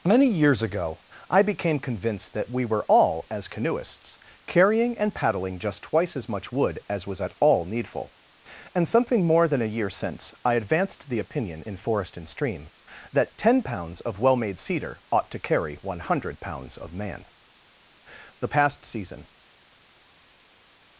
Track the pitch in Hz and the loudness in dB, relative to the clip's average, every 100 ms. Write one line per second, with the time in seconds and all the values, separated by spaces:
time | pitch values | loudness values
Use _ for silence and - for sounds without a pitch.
0 | 170 247 277 180 147 113 107 98 82 80 | 6 6 6 6 6 4 0 -2 -4 -6
1 | _ - - 185 202 190 175 147 - 110 | _ -20 2 4 4 2 0 0 -2 -2
2 | 110 104 - 107 104 123 120 107 - 226 | -2 -4 -6 -6 -4 -2 0 0 4 4
3 | 110 80 - 104 - - 143 98 - - | 4 0 -6 -8 -6 -4 -4 -4 -8 -14
4 | - - - - - 170 196 220 240 233 | -16 -18 -20 -20 0 4 6 4 0 0
5 | 214 - 127 95 95 92 107 - - 156 | -4 0 0 0 -4 -4 -6 -6 0 0
6 | 175 135 117 101 - 127 113 80 - 101 | 0 -4 -4 -6 -4 0 0 -2 -6 -6
7 | 101 95 92 - 147 110 85 117 104 - | -4 -4 -6 2 4 4 0 -6 -6 -8
8 | - _ _ _ - - - 180 170 233 | -10 _ _ _ -20 -20 -6 -2 2 2
9 | 247 233 170 160 165 135 110 113 98 - | 4 2 4 4 4 2 0 -2 -2 -2
10 | 95 73 - - 123 120 104 160 190 - | -4 -6 -10 -4 0 0 2 0 0 -6
11 | - 117 98 147 101 80 104 95 - 107 | -4 -4 -2 -4 -6 -6 -10 -8 -2 -2
12 | 92 - 85 - 139 82 76 _ - - | -2 -10 -12 -6 -4 -4 -12 _ -20 -20
13 | - 139 120 - 220 262 139 107 85 85 | -2 0 0 2 4 4 0 -6 -6 -6
14 | - 95 127 127 110 90 - 170 80 - | -8 2 4 4 0 -4 -4 -4 -4 -12
15 | _ 110 - - - 147 78 73 98 87 | _ 0 0 -10 -2 0 0 -6 -8 -8
16 | 85 165 87 - 98 73 65 - 80 87 | -4 -4 -4 -8 -10 -10 -10 -12 -12 -8
17 | 104 69 - _ _ _ _ _ _ _ | -8 -10 -16 _ _ _ _ _ _ _
18 | - - - _ 120 147 143 - - 113 | -20 -20 -20 _ -2 2 2 0 -8 -10
19 | 92 62 - _ _ _ _ _ _ _ | -10 -14 -18 _ _ _ _ _ _ _
20 | _ _ _ _ _ _ _ _ _ | _ _ _ _ _ _ _ _ _